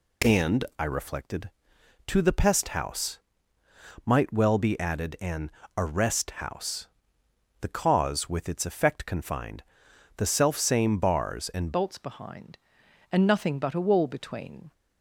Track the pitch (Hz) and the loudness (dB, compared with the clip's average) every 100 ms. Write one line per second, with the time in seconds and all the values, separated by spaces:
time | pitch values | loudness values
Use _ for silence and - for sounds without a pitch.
0 | _ _ 120 104 82 120 - - 78 69 | _ _ 4 6 4 0 -2 -4 -4 -4
1 | - 71 - 85 92 _ _ _ _ _ | -6 -10 -6 -10 -10 _ _ _ _ _
2 | - 196 175 - 202 185 - - 60 - | 0 2 2 4 4 2 -2 -6 -6 -8
3 | - - _ _ _ _ _ _ - - | -8 -10 _ _ _ _ _ _ -20 -10
4 | - 127 - 107 107 107 107 104 87 80 | 2 2 4 2 4 4 2 0 -2 -2
5 | 82 - 92 80 76 _ - - 85 80 | -6 -6 -6 -4 -8 _ -10 -4 -2 0
6 | 117 - - - 69 - - - - _ | 0 0 -6 -8 -12 -10 -10 -10 -14 _
7 | _ _ _ _ _ _ - - 165 123 | _ _ _ _ _ _ -10 -2 2 2
8 | 69 73 - 85 - 85 - - 151 - | 2 -4 -4 -4 -4 -6 -8 0 0 0
9 | - 87 - 69 58 53 _ _ _ _ | -8 -8 -6 -8 -8 -14 _ _ _ _
10 | _ - 101 - 147 156 - 120 113 104 | _ -4 -2 4 2 2 0 2 4 4
11 | 95 82 50 55 - 90 85 165 190 - | 2 2 -2 -8 -6 -4 -2 -2 -4 -6
12 | 135 - 104 92 - - _ _ _ _ | -14 -12 -14 -14 -18 -20 _ _ _ _
13 | _ 185 190 208 170 139 139 170 185 196 | _ 2 4 4 0 -2 -2 -2 2 4
14 | 147 135 - 117 - - 156 _ _ _ | 2 -4 -10 -12 -12 -16 -20 _ _ _